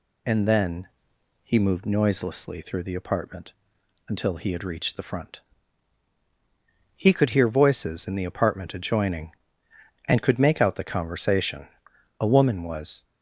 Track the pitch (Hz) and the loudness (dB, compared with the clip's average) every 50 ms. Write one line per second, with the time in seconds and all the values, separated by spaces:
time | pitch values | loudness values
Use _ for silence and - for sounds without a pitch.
0 | _ _ _ _ _ 127 113 110 101 104 110 107 98 87 85 87 92 - _ _ | _ _ _ _ _ 0 0 2 4 4 4 2 2 0 -4 -8 -10 -14 _ _
1 | _ _ _ _ _ _ _ _ _ _ 120 113 101 98 92 87 - 107 101 104 | _ _ _ _ _ _ _ _ _ _ 2 2 4 2 0 0 -2 -2 0 2
2 | 107 104 95 - - 87 - - - - 85 87 - - - 92 87 95 90 90 | 4 2 2 0 -2 -2 -2 -2 -2 -2 -6 -12 -10 -6 -6 -6 -6 -6 -8 -8
3 | _ - 104 90 - - - 90 - - _ _ _ _ _ _ _ _ _ _ | _ -2 -2 -2 -2 -8 -14 -16 -16 -16 _ _ _ _ _ _ _ _ _ _
4 | _ - 113 - - 101 87 82 - 104 87 87 92 92 85 80 - - - - | _ -6 -6 -2 -2 -2 -4 -2 -4 -4 -4 -4 -6 -8 -8 -4 -6 -6 -6 -6
5 | - - - 85 78 - - - _ _ _ _ _ _ _ _ _ _ _ _ | -10 -8 -10 -10 -10 -12 -18 -20 _ _ _ _ _ _ _ _ _ _ _ _
6 | _ _ _ _ _ _ _ _ _ _ _ _ _ _ _ _ _ _ _ _ | _ _ _ _ _ _ _ _ _ _ _ _ _ _ _ _ _ _ _ _
7 | - 190 185 - 151 127 - 139 123 113 113 135 147 143 135 - - 82 80 82 | 2 4 4 4 0 2 4 2 2 4 4 4 4 4 4 2 -2 -2 -2 -2
8 | - - 95 98 92 90 - - 113 110 - 95 92 - - 92 92 - 117 107 | -2 -2 -2 -4 -4 -6 0 0 0 0 0 -2 -10 -10 -10 -8 -4 -2 0 0
9 | 101 98 87 80 78 80 _ _ _ _ _ _ _ _ - - - _ _ _ | 0 0 -2 -6 -8 -12 _ _ _ _ _ _ _ _ -20 -20 -20 _ _ _
10 | _ - - 117 - - 120 120 139 147 156 - 113 98 - - 82 - - 90 | _ 0 0 2 2 0 2 4 2 2 4 4 2 0 2 -4 -8 -4 -4 -4
11 | 85 82 87 - - - 98 95 - - - 71 69 - _ _ _ _ _ _ | -4 -4 -4 -2 0 2 2 2 0 -2 -6 -10 -16 -20 _ _ _ _ _ _
12 | _ _ _ _ 113 104 123 135 139 131 104 90 85 82 82 78 76 - - - | _ _ _ _ 0 4 4 4 4 4 0 -2 -6 -6 -8 -2 0 0 0 0
13 | - _ _ _ | -2 _ _ _